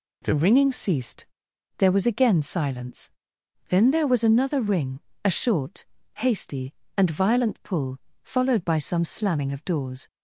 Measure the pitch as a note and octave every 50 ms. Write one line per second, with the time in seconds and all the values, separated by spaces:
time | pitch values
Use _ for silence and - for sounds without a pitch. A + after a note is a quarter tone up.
0 | _ _ _ _ - G#2+ E3 C#3+ D3+ F#3+ A3+ C4+ C#4 C#4 B3+ - - G#3 E3 C3
1 | B2 - - - - _ _ _ _ _ _ _ _ _ _ - G3 F#3 F3+ G3+
2 | F3+ A#3+ G#3+ - C4 A#3+ G3 D#3+ D3 - - F3 D3+ C#3 C3 B2 B2 B2 B2 -
3 | - - _ _ _ _ _ _ _ _ _ _ _ _ F3+ F#3 G#3+ C4 C#4+ D#4+
4 | D#4 C4 B3+ A#3 - A3 A3 A#3 C4 C4 - C#4 A3+ G3+ G3+ E3+ C#3 C3 C3 C#3
5 | _ - - - _ - - - - B3+ G#3 D3+ C3 - _ - - _ - -
6 | - _ _ - - B3+ A3 - - - C#3+ C3 B2+ C3+ _ _ _ _ _ -
7 | F#3+ E3 D3+ E3+ F#3+ G3+ A#3 B3 B3+ A3 - _ _ - G3 D#3+ C3+ C3 B2+ -
8 | _ - - _ _ - - B3+ B3+ C4 B3+ G3+ - - D#3+ D#3 - - F3+ E3+
9 | E3+ - - - G#3+ G3+ E3+ C#3+ C#3 C3+ C#3 C#3+ _ - F3 D3 C3+ C3 B2+ C3
10 | - _ _ _